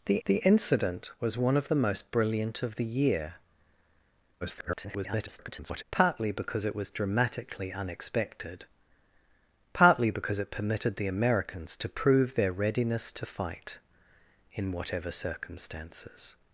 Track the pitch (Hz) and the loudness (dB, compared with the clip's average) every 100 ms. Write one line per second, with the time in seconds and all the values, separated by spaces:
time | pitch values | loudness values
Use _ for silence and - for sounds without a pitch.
0 | - 202 - 196 185 214 - 120 98 87 | 2 0 2 4 6 6 6 2 2 -2
1 | - - 117 107 123 139 - 151 110 95 | -10 -4 -4 2 2 2 2 2 2 0
2 | - 120 110 110 110 - 120 107 113 120 | -2 0 2 2 -2 -2 -4 -2 -2 2
3 | 139 87 76 - _ _ _ _ _ _ | 2 2 -2 -10 _ _ _ _ _ _
4 | _ _ _ _ 85 - - - 98 101 | _ _ _ _ -8 -8 -6 -6 -4 -6
5 | 95 110 - - - - 78 - - - | -2 -4 -4 -10 -10 -10 -8 -8 -6 2
6 | 185 - 110 98 - 110 104 104 101 - | 2 2 -2 -2 -4 -2 -2 -4 -6 -2
7 | 101 107 123 - 107 - 95 95 95 85 | 0 2 2 0 -10 -8 -6 -4 -6 -6
8 | - 120 101 - 85 95 - _ _ _ | -2 -2 -2 -8 -12 -12 -18 _ _ _
9 | _ _ _ _ _ _ _ - 175 156 | _ _ _ _ _ _ _ 8 8 8
10 | 113 98 - 101 101 - 104 107 117 98 | 2 0 -4 -4 -4 -4 -2 -2 -2 -2
11 | 98 92 120 110 - 90 80 - - - | -4 0 2 2 0 -10 -10 -6 -6 2
12 | 139 135 127 - 98 90 104 117 117 117 | 6 6 4 2 0 2 0 2 0 0
13 | - - - - 87 - - - _ _ | -2 -6 -8 -6 -6 -6 -14 -16 _ _
14 | _ _ _ _ _ - 98 87 87 90 | _ _ _ _ _ -6 -4 -4 -4 -4
15 | 85 - 87 78 - 80 - 80 82 - | -4 -4 -4 -6 -10 -10 -8 -8 -10 -12
16 | - - - - _ | -14 -14 -16 -16 _